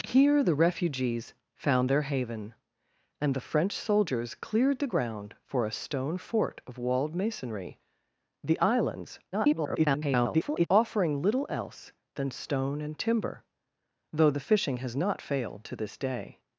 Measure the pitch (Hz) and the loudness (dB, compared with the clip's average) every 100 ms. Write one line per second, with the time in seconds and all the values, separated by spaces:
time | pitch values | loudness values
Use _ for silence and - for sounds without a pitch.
0 | - 254 285 294 220 143 170 - 170 131 | 2 4 6 4 4 4 2 2 -2 0
1 | 127 117 - _ _ _ 147 127 127 139 | -2 -2 -6 _ _ _ 2 4 4 2
2 | 143 139 117 113 107 - _ _ _ _ | 2 -2 -2 -6 -10 -14 _ _ _ _
3 | _ _ 147 127 - 151 190 - - 208 | _ _ 0 0 0 0 0 -2 0 2
4 | 190 120 120 - - 220 262 269 277 180 | 2 -2 -4 -10 -4 0 2 0 -2 0
5 | 120 107 104 - _ 131 107 - - 139 | -2 -4 -10 -16 _ -2 -2 -4 -6 -4
6 | 135 175 - 226 160 - - 120 123 127 | -2 -6 -2 -2 -2 -4 -14 -6 0 0
7 | 151 170 214 - 123 107 90 - _ _ | 0 -2 -4 -4 -6 -6 -6 -12 _ _
8 | _ _ _ _ 139 160 190 247 135 - | _ _ _ _ -2 2 4 2 0 -2
9 | 92 - _ 196 220 165 156 - 151 139 | -12 -14 _ 0 2 2 -2 2 2 2
10 | 151 127 120 160 - 302 170 196 233 220 | 2 2 4 2 0 0 4 4 4 0
11 | 170 143 170 254 285 139 98 - - _ | 0 2 0 0 -2 -4 -4 -10 -20 _
12 | _ - 139 - - 135 135 147 151 151 | _ -4 -4 -4 -4 -2 0 -4 -6 -4
13 | - 233 113 - _ _ _ _ _ _ | -2 0 -2 -8 _ _ _ _ _ _
14 | _ 151 151 139 - 214 - 123 123 120 | _ 4 4 4 0 0 2 -4 -4 -2
15 | 196 180 - 139 113 107 - 120 107 - | -2 -4 -4 -4 -4 -8 -10 -6 -6 -4
16 | 131 123 101 - _ | -6 -4 -8 -16 _